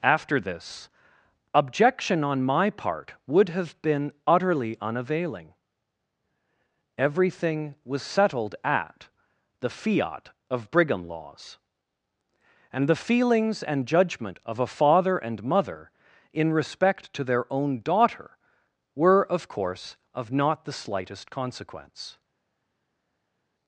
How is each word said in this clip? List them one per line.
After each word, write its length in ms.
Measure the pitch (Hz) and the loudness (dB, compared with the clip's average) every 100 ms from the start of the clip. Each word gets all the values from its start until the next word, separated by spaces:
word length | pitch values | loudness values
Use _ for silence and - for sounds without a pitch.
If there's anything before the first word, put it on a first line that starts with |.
After 360 | 120 151 - 139 | 4 2 0 -2
this, 500 | 95 85 - - - _ _ _ _ _ _ | -2 -8 -12 -18 -20 _ _ _ _ _ _
objection 680 | 147 135 - 233 254 - 170 | 0 2 4 4 4 -2 0
on 200 | 143 135 | 2 2
my 260 | 131 143 202 | 2 2 2
part 440 | - 98 78 69 - - | 0 -4 -4 -10 -20 2
would 220 | 160 190 | 4 4
have 300 | 175 165 - | 0 -6 -4
been 300 | 156 143 147 _ | 0 0 -2 _
utterly 520 | - 170 185 160 113 113 | 4 4 4 0 -2 -4
unavailing. 720 | 107 117 123 156 175 98 80 _ _ _ _ _ _ _ _ _ _ _ _ _ _ - | -4 -4 -4 -4 -4 -8 -14 _ _ _ _ _ _ _ _ _ _ _ _ _ _ -2
Everything 800 | 139 147 185 - 165 156 151 139 | 0 2 0 0 -4 -4 -8 -12
was 160 | 120 135 | -8 -8
settled 540 | - - 202 127 107 - | -2 2 2 2 -6 -4
at 460 | 135 131 78 - - _ _ _ _ _ | -2 -2 -2 -14 -20 _ _ _ _ _
the 100 | 120 | -8
fiat 640 | - 220 190 82 76 - _ _ | -4 0 0 0 -6 -16 _ _
of 220 | 127 110 | -6 0
Brigham; 360 | 170 156 101 85 | 2 2 0 -4
laws 520 | 82 73 - - - _ _ _ _ _ _ _ _ _ _ _ | -12 -14 -18 -20 -20 _ _ _ _ _ _ _ _ _ _ _
and 180 | 131 139 | -2 0
the 60 | |
feelings 680 | 160 - 240 247 226 220 214 | 0 2 2 4 2 2 -4
and 260 | - 143 123 | -4 -4 2
judgment 520 | 160 185 - 107 87 - | 2 2 -2 -10 -10 -10
of 140 | 113 | -4
a 80 | 120 | -4
father 500 | - 147 170 185 180 | 2 4 6 4 -2
and 240 | 113 110 | -4 -6
mother 460 | 113 190 127 78 78 _ _ _ _ | 0 0 0 -10 -16 _ _ _ _
in 180 | 156 160 | -2 0
respect 600 | 156 139 - 190 190 - | 0 -2 0 0 0 -10
to 100 | - | -8
their 280 | 127 123 - | -2 -2 -2
own 280 | 135 143 127 | -4 -2 -4
daughter 580 | 123 190 233 - - _ _ _ _ _ _ | -2 2 2 0 -18 _ _ _ _ _ _
were, 320 | - 175 190 190 | 2 6 6 4
of 220 | 170 - | -4 -4
course, 480 | - 92 92 - - _ | -4 -4 -4 -12 -20 _
of 180 | 127 110 | -10 -4
not 340 | 135 143 151 - | 0 0 0 -6
the 60 | |
slightest 580 | 135 - 98 92 101 - | -12 -6 -6 -6 -14 -12
consequence. 880 | - 127 - - 82 71 - - - _ _ _ _ _ _ _ _ _ _ _ _ _ _ | -8 -8 -8 -14 -16 -18 -18 -18 -18 _ _ _ _ _ _ _ _ _ _ _ _ _ _